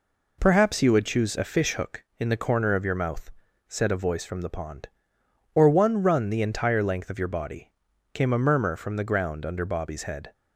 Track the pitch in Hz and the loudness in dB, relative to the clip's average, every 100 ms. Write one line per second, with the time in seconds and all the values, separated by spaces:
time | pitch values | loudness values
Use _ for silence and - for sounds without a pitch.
0 | _ _ _ _ 190 185 214 - 131 110 | _ _ _ _ 4 6 4 4 4 4
1 | 104 123 110 - - 165 151 - - - | 4 0 0 -2 -2 0 0 -4 -8 -10
2 | _ _ 117 113 - 117 110 98 98 92 | _ _ -4 -2 0 0 2 0 0 -2
3 | 85 73 - - _ _ _ - 110 92 | -4 -6 -12 -20 _ _ _ -2 0 0
4 | 92 85 - 95 87 - 78 73 - _ | 0 -2 -4 -8 -6 -8 -10 -14 -18 _
5 | _ _ _ _ _ - 151 156 220 220 | _ _ _ _ _ 4 6 6 4 2
6 | 185 156 104 110 107 110 120 113 101 92 | 2 2 0 0 -2 -2 0 0 0 -2
7 | - 95 90 87 73 82 - _ _ _ | -6 -6 -4 -4 -8 -12 -16 _ _ _
8 | _ - 131 120 135 147 98 80 107 107 | _ -4 0 2 2 2 0 -2 -6 -6
9 | 107 101 87 76 78 90 87 85 80 78 | -2 0 -2 -6 -6 -6 -4 -4 -6 -8
10 | - 73 71 _ _ | -10 -10 -14 _ _